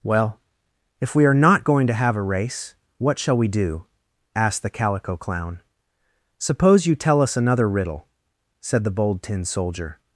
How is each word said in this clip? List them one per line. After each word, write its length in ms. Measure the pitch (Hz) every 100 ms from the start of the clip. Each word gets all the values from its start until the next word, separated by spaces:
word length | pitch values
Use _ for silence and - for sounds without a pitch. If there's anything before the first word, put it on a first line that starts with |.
"Well, 360 | 107 110 110 - _ _ _ _ _ _
if 160 | 127
we 100 | 151
are 80 | 143
not 300 | 139 156 202
going 240 | - 143 127
to 60 |
have 220 | 110 123
a 60 | 107
race, 540 | 98 95 117 - - _ _ _
what 200 | 131 139
shall 200 | - 123
we 100 | 113
do?" 380 | 104 92 80 - _ _ _ _
asked 280 | 107 110 -
the 60 | 110
Calico 460 | - 110 98 -
Clown. 460 | 90 - 87 85 87 _ _ _ _ _ _ _ _
"Suppose 480 | - 143 185 202
you 100 | 165
tell 260 | 156 156 147
us 160 | 135 127
another 320 | 120 123 110
riddle," 380 | 98 87 78 _ _ _ _ _ _
said 240 | - 120
the 80 | 107
Bold 320 | 98 104 92
Tin 220 | - 98
Soldier. 560 | 90 - 90 87 80 - _